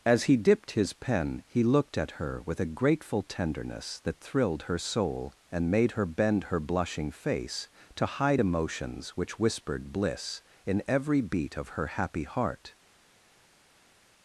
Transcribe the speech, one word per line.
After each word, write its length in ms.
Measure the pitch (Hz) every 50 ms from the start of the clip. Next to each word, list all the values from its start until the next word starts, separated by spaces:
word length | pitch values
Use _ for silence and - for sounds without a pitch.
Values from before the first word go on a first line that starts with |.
| _
As 200 | 117 120 117 -
he 120 | - 139
dipped 360 | 117 98 196 208 - - -
his 220 | - 117 101 - -
pen, 500 | _ - - 117 90 78 69 65 64 -
he 180 | _ - 120 113
looked 320 | 117 131 147 143 _ -
at 160 | - 80 -
her 300 | - - 87 71 65 64
with 180 | 62 78 82 -
a 60 | -
grateful 560 | 80 80 - 120 143 165 156 - - - 104
tenderness 800 | 92 - - - 92 80 73 65 60 62 58 55 - - - -
that 200 | _ 85 80 _
thrilled 440 | - - - 139 127 95 80 73 -
her 160 | - 90 82
soul, 520 | - - - 120 101 80 65 64 64 69 - _ _ _
and 180 | - 87 85 85
made 220 | 95 110 120 113
her 160 | - 110 104
bend 380 | 85 80 - 107 110 104 98 85
her 140 | - 92 85
blushing 520 | 76 73 87 90 87 - - - 76 73
face 580 | - - - 151 117 71 60 62 - - - - _ - - - -
to 100 | - 123
hide 340 | - - - 139 143 143 123
emotions 800 | 110 92 85 82 80 78 - - 69 62 62 - - - -
which 220 | - 87 - - -
whispered 520 | 107 113 - - _ - 73 65 67 71
bliss 500 | 71 95 101 87 60 - - - - - _ _ - - _
in 180 | 98 95 101 -
every 320 | - 127 139 135 147 151 139
beat 380 | 120 85 - 90 71 65 -
of 180 | 76 71 - -
her 120 | - 78
happy 360 | 69 - - 95 85 - 82 73
heart. 520 | - - 127 120 82 62 - _ - - _ _ _ _ _ _ _ _ _ _ _ _ _ _ _ _ _ _ _ _ _ _ _ _ _ _ _ _ _